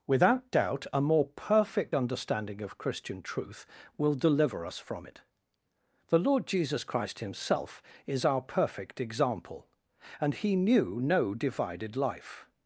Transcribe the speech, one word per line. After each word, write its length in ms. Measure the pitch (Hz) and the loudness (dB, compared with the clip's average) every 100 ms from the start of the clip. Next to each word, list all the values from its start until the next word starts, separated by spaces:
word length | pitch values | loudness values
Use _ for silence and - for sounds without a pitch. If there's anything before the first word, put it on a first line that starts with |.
| - | 2
Without 440 | 131 185 254 - | 6 6 4 2
doubt 340 | 151 98 131 - | 2 2 -2 -2
a 100 | 139 | -2
more 240 | 143 160 | 2 2
perfect 680 | 139 - - 214 208 - 160 | 2 -6 2 2 4 -2 -2
understanding 680 | 143 123 123 - 117 104 101 | 0 0 -4 -2 -2 -2 -8
of 160 | 101 - | -8 -6
Christian 440 | 139 - - 92 | -6 -6 -8 -8
truth 440 | - - 95 107 - - - - | -6 -6 -8 -14 -20 -20 -20 -2
will 180 | 147 | -2
deliver 500 | 139 165 147 151 90 | 2 2 4 2 0
us 140 | 85 - | -8 -10
from 280 | - 90 | -10 -10
it. 160 | 82 - _ _ _ _ _ _ _ _ _ | -10 -20 _ _ _ _ _ _ _ _ _
The 100 | 165 | 2
Lord 280 | 214 269 - | 4 0 0
Jesus 360 | 190 143 139 | -2 0 -2
Christ 360 | - 120 104 - | -2 -2 -2 -6
Himself 640 | 104 - - - - - - - | -8 -8 -2 -2 -2 -14 -20 -16
is 180 | - 135 | -6 0
our 180 | 151 131 | 2 0
perfect 600 | 127 - 156 - 95 - | 0 0 0 -2 -12 -8
example, 680 | 117 110 131 101 - 82 - _ _ _ - - | -6 2 2 2 -6 -14 -14 _ _ _ -20 -2
and 140 | 147 | -2
He 200 | 139 208 | 0 2
knew 460 | 185 190 247 101 110 | 2 4 4 4 -2
no 340 | 135 180 107 | 2 2 2
divided 600 | 110 139 - 101 87 110 120 | 0 -2 -2 -4 -4 -6 -2
life. 500 | 131 90 - - - _ | -2 -4 -14 -18 -20 _